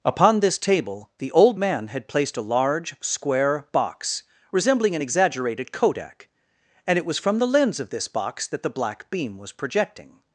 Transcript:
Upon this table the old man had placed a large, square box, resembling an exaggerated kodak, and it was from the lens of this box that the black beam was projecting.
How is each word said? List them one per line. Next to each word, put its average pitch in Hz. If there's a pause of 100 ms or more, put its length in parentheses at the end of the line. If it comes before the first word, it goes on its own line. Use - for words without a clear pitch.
Upon 214
this 196
table 107 (100)
the 135
old 196
man 160
had 127
placed 147
a 117
large, 131
square 139
box, - (280)
resembling 214
an 156
exaggerated 127
kodak, 120 (580)
and 180
it 170
was 160
from 208
the 247
lens 254
of 117
this -
box -
that 143
the 151
black 113
beam 123
was 98
projecting. 127 (140)